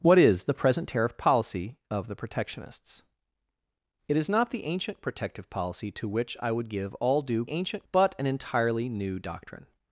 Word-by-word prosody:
What 175 +2 +9
is 95 - +8
the 140 - +1
present 135 +6 +2
tariff 120 -1 0
policy 110 - +1
of 100 -3 -3
the - - -7
protectionists? - - -8 1.0
It 150 - +2
is 155 - +2
not 225 +4 +3
the 240 -2 -5
ancient 185 +6 -3
protective - - -6
policy 90 +4 -5
to 110 - -6
which 115 +3 -2
I 120 - -1
would 115 0 -2
give 100 -2 -5
all 135 +4 +2
due 120 -4 -1
ancient, 185 +6 -3
but 190 +1 +6
an 135 - -1
entirely 120 -3 0
new 95 -5 -4
doctrine. - - -11
120 Hz, 175 wpm, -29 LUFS, 110-165 Hz, 1.0 s, What